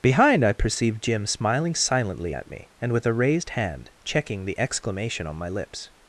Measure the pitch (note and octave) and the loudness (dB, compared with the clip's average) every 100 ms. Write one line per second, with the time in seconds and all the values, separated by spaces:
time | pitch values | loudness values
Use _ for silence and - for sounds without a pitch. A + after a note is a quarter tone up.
0 | B2+ C3+ C#4+ A3+ A2 G#2 A2+ - A#2 A2 | 4 6 6 6 4 2 0 2 0 0
1 | - A2 G2+ - A2 B2+ E3+ D#3+ - B2+ | -2 -2 -2 -2 0 0 0 -2 0 2
2 | G#2+ F2+ E2+ C#2 - - - _ A#2+ A#2 | 0 -4 -6 -6 -10 -16 -16 _ 0 2
3 | A#2+ A2+ B2+ E3 - - G2 C2+ A1+ _ | 2 2 4 2 0 -2 -2 -4 -14 _
4 | - D3+ - G2+ F#2+ - B2+ - A2+ F#2+ | -4 -4 -2 -6 -4 -2 -2 -2 -4 -4
5 | A2+ - D#2+ D#2 F2 G2 - - - - | -4 -4 -6 -6 -6 -6 -8 -12 -16 -20